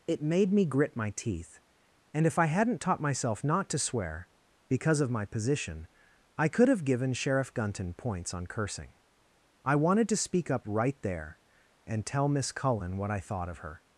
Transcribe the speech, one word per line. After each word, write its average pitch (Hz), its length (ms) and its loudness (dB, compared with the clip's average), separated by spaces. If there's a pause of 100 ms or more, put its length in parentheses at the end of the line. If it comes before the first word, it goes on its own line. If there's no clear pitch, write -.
It 165 140 -2
made 175 300 4
me 202 140 6
grit 139 300 2
my 107 160 -2
teeth, 90 480 -6 (540)
and 156 120 2
if 165 140 2
I 165 80 4
hadn't 208 340 0
taught 185 200 0
myself 135 420 0
not 165 260 0
to 151 100 -2
swear, 87 500 -4 (380)
because 147 340 2
of 127 100 0
my 110 140 -2
position, 104 640 -4 (500)
I 156 100 2
could 233 200 6
have 214 180 2
given 131 280 0
Sheriff 135 400 0
Gunton 101 400 -4
points 92 400 -6
on 90 140 -6
cursing. 87 460 -6 (720)
I 135 120 2
wanted 190 340 4
to 214 80 2
speak - 320 0
up 131 160 -2
right 110 360 0
there 80 380 -6 (480)
and 110 180 -4
tell 143 240 0
Miss 143 240 0
Cullen 98 440 -2
what 101 140 -2
I 104 80 -2
thought 90 300 -6
of 82 100 -10
her. - 240 -14 (160)